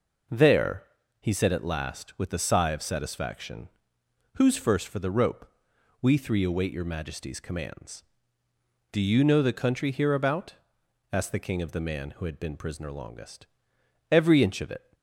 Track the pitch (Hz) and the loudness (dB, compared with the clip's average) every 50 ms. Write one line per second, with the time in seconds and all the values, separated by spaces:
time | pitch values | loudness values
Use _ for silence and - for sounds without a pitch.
0 | _ _ _ _ _ _ 113 113 147 147 113 76 55 50 50 95 - _ _ _ | _ _ _ _ _ _ 4 6 6 8 8 6 4 0 -4 -6 -12 _ _ _
1 | _ _ _ _ _ 117 101 - 110 92 90 - 53 85 82 71 69 65 - - | _ _ _ _ _ -2 0 2 2 0 0 0 -2 -4 -4 -4 -6 -8 -10 -12
2 | - - - - 95 - - 87 - - 110 92 85 80 78 73 - - 92 73 | -18 -18 -6 -6 -6 -4 -4 -6 0 2 2 2 4 2 -2 -4 -6 -6 -6 -6
3 | 71 - - - 76 60 50 - - - 55 57 - - _ _ _ _ _ _ | -6 -8 -8 -8 -8 -8 -8 -10 -14 -14 -14 -14 -16 -18 _ _ _ _ _ _
4 | _ _ _ _ _ _ _ - 269 262 247 - - 120 104 90 - - - 104 | _ _ _ _ _ _ _ 2 2 2 2 2 2 2 2 2 0 -6 -10 -6
5 | 87 92 95 120 117 80 - - - _ _ _ _ _ _ _ _ _ _ _ | -4 -2 0 2 2 0 0 -6 -16 _ _ _ _ _ _ _ _ _ _ _
6 | - 127 147 143 - - 113 101 95 90 85 90 92 95 - 82 87 85 82 78 | 2 2 2 2 2 0 0 2 2 2 0 0 -2 -2 -4 -6 -6 -6 -6 -6
7 | 76 76 76 - - 69 65 - - - 90 87 71 50 - - - - - - | -8 -10 -12 -12 -10 -10 -12 -10 -10 -8 -6 -6 -6 -8 -12 -16 -18 -20 -20 -20
8 | _ _ _ _ _ _ _ _ _ _ _ _ _ _ _ _ _ _ - 107 | _ _ _ _ _ _ _ _ _ _ _ _ _ _ _ _ _ _ -2 -2
9 | 98 98 107 123 143 147 147 151 139 127 113 - - 123 127 - 151 139 127 - | 0 4 4 4 6 6 4 4 4 2 0 0 -2 -2 -2 0 -4 -4 -2 0
10 | 147 147 143 135 139 135 147 175 - - _ _ _ _ _ _ _ _ _ _ | 0 0 0 0 0 0 -2 -2 -6 -12 _ _ _ _ _ _ _ _ _ _
11 | _ _ - 95 - - - 95 - - 95 87 85 78 - 85 82 82 78 71 | _ _ -4 -4 -4 -2 -6 -6 -4 -4 -4 -4 -4 -4 -4 -6 -4 -4 -4 -6
12 | 67 73 - - 92 82 73 - 85 80 71 - - 82 73 - 78 73 71 71 | -8 -10 -10 -8 -8 -8 -6 -6 -8 -8 -8 -8 -8 -10 -8 -8 -10 -10 -10 -10
13 | 62 55 60 57 57 - - - - _ _ _ _ _ _ _ _ _ _ _ | -12 -12 -12 -16 -16 -18 -18 -20 -20 _ _ _ _ _ _ _ _ _ _ _
14 | _ _ 156 165 160 170 160 143 120 90 - - 78 - - - _ _ _ _ | _ _ 4 4 6 8 6 6 6 4 0 -4 -8 -8 -10 -14 _ _ _ _